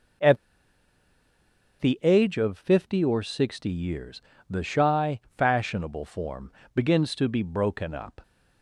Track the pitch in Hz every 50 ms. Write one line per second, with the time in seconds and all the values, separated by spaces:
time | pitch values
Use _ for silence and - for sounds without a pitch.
0 | _ _ _ _ 143 147 139 - _ _ _ _ _ _ _ _ _ _ _ _
1 | _ _ _ _ _ _ _ _ _ _ _ _ _ _ _ _ - 131 131 -
2 | - 160 185 202 226 208 - 120 110 104 95 - _ - 185 190 - _ - 190
3 | 170 135 117 113 104 - - - 139 120 - - - 107 90 85 87 90 85 69
4 | 62 62 - - _ _ _ - _ _ 95 92 85 - - 147 147 151 151 151
5 | 151 151 143 - _ _ _ - 135 127 127 120 110 - - 98 82 78 71 76
6 | 76 - - 95 82 76 65 65 67 65 _ - - - _ - 120 143 170 160
7 | 156 143 - - 139 123 113 117 104 87 82 101 101 104 - - 92 82 76 67
8 | - - _ - - _ _ _ _ _ _ _